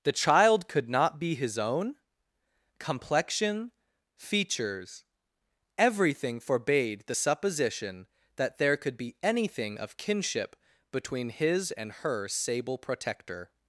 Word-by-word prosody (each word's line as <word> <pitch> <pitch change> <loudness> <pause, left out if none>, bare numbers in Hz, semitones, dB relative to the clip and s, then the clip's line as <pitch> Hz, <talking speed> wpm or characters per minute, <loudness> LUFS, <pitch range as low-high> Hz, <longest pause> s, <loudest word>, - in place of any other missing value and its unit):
The - - +3
child 215 -3 +7
could 140 -5 -1
not 130 +4 +3
be 170 -1 -1
his 125 -7 -3
own? 180 - -1 0.8
Complexion, 215 +2 0 0.4
features, 100 - -2 0.7
everything 185 - +3
forbade 120 -3 +1
the - - -3
supposition 145 - 0 0.3
that - - -2
there 145 0 +4
could 140 -4 -5
be 120 0 -9
anything 195 - -1
of 105 -1 -10
kinship 205 -3 -2 0.4
between 130 -2 -4
his 165 - 0
and 110 -1 -8
her 100 0 -4
sable 125 +5 -2
protector. 90 -7 -7
140 Hz, 115 wpm, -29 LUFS, 115-195 Hz, 0.8 s, child